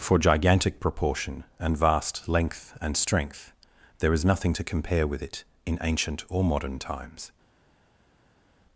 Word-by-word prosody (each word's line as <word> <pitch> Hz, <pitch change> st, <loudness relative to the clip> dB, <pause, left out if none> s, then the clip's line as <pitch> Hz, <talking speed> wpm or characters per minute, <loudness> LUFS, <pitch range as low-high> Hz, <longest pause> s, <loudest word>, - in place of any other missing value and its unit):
For -, -, +4 dB
gigantic 90 Hz, +4 st, +4 dB
proportion -, -, -2 dB, 0.2 s
and 80 Hz, 0 st, -1 dB
vast 80 Hz, -1 st, +2 dB
length 85 Hz, -1 st, -1 dB
and 75 Hz, -2 st, -4 dB
strength 70 Hz, -1 st, 0 dB, 0.5 s
there 80 Hz, 0 st, +2 dB
is 80 Hz, -, +1 dB
nothing 95 Hz, -2 st, +3 dB
to 80 Hz, -, -3 dB
compare 80 Hz, -2 st, -1 dB
with 70 Hz, -1 st, -5 dB
it -, -, -10 dB, 0.2 s
in 85 Hz, +1 st, -3 dB
ancient 80 Hz, 0 st, -1 dB
or 95 Hz, +1 st, 0 dB
modern 70 Hz, -5 st, -1 dB
times. -, -, -10 dB
80 Hz, 135 wpm, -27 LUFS, 75-85 Hz, 0.5 s, For